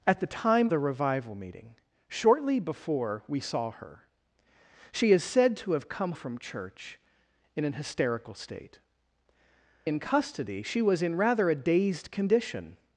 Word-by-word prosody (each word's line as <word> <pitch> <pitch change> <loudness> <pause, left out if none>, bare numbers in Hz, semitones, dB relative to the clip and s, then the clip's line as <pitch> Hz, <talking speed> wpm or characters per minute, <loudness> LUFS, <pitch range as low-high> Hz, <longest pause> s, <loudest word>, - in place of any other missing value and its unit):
At 190 0 +4
the 185 - -2
time 230 +3 +3
the 160 - +2
revival 135 -5 -1
meeting, 100 +4 -15 0.3
shortly 265 +4 +4
before 145 - -4
we 145 -1 -2
saw 115 -3 -4
her, - - -18 0.8
she 220 -4 +4
is 180 - +6
said 250 -3 +4
to 195 -6 -4
have 145 -6 -2
come 185 -3 -4
from 130 -6 -9
church 95 -5 -11 0.6
in 150 - -2
an 145 - -1
hysterical 120 -5 -3
state. - - -14 1.1
In 150 -2 -2
custody 265 - -2
she 230 - -2
was 190 -5 +3
in 170 -1 0
rather 210 -2 +3
a 160 - +2
dazed 175 +4 +1
condition. 195 - -1
160 Hz, 150 wpm, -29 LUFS, -, 1.1 s, is